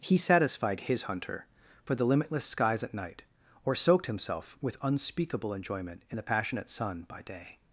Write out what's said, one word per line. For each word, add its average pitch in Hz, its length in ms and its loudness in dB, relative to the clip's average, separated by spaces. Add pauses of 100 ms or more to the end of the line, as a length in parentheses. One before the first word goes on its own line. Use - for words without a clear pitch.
He 185 160 4
satisfied 147 640 4
his 123 220 -2
hunter 92 420 -6 (380)
for 135 120 0
the 123 100 2
limitless 143 400 2
skies 113 380 2
at - 100 -8
night, 92 300 -8 (400)
or 131 120 0
soaked 180 320 4
himself 95 520 -6
with 131 220 -4
unspeakable 135 720 -2
enjoyment 90 560 -6
in - 80 -6
the 110 80 -6
passionate 110 480 -2
sun 90 380 -6
by 90 140 -14
day. 87 360 -16 (140)